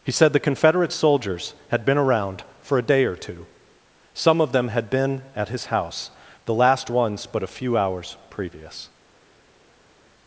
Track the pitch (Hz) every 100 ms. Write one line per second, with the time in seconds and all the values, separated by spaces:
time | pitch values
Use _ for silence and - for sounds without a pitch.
0 | - - 156 139 - 139 156 175 175 -
1 | 156 143 107 87 - - - 120 110 143
2 | 135 117 98 95 - - - 131 117 135
3 | 123 87 - 87 87 _ _ _ _ _
4 | _ - 165 160 147 127 120 117 110 131
5 | 139 135 127 110 104 123 - 110 85 -
6 | - - - - - 113 123 131 - 123
7 | 117 101 - 107 95 - 127 117 95 92
8 | 87 - - - 90 80 78 - - _
9 | _ _ _ _ _ _ _ _ _ _
10 | _ _